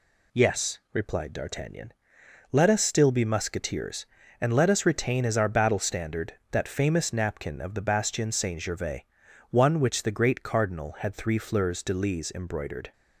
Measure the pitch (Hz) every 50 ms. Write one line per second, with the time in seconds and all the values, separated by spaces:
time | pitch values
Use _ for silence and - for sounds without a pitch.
0 | _ _ _ _ _ _ _ 120 120 95 - - - - - - _ _ - 113
1 | 104 - - 87 78 78 85 - 69 - - - 71 55 50 50 55 - _ _
2 | _ _ _ _ - - - - _ _ - 135 165 196 220 208 - - - 156
3 | 147 135 123 127 113 110 110 104 - - - 98 - - 104 76 57 50 - -
4 | - _ _ _ - - - _ - 117 117 131 165 185 202 - - 175 151 -
5 | - 123 123 127 123 117 110 113 107 107 107 113 107 110 107 95 - - - 92
6 | 82 78 80 85 82 - - _ _ _ - 110 - - - - 139 151 165 175
7 | 156 - - 117 107 107 - - - - 73 67 69 92 107 110 101 107 104 107
8 | 104 - - - 113 110 110 - - 95 85 78 78 92 85 82 87 80 67 62
9 | _ _ _ _ _ - - - _ _ - 120 127 143 165 160 135 117 - -
10 | - 113 104 - 113 123 123 - _ - - 113 110 92 90 80 73 73 - -
11 | - 104 - - - 113 113 110 - - 113 104 95 90 87 - - - 95 92
12 | 98 101 92 82 76 - - 90 92 85 85 78 71 69 64 64 65 - _ _
13 | _ _ _ _